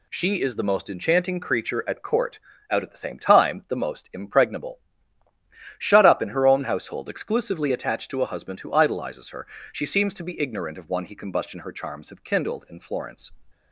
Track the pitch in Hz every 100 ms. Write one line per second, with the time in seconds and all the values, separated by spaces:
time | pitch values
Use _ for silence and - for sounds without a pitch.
0 | _ - 185 208 131 110 101 95 - 90
1 | - 175 180 180 - 123 110 120 - -
2 | - 135 73 - - - _ 101 - -
3 | - - - 196 80 - _ 127 80 -
4 | - 92 101 135 120 95 64 - _ _
5 | _ _ _ _ _ - - - - 208
6 | 190 135 104 127 135 135 120 95 - 76
7 | 67 - - 220 - 170 147 123 135 113
8 | - 131 123 90 92 92 - 151 151 92
9 | 65 65 - 65 - - - - 147 202
10 | 202 202 170 160 139 107 82 80 82 92
11 | 92 104 101 87 82 87 92 - 78 73
12 | 78 95 - 196 120 69 - 85 - 95
13 | 60 57 - - - - _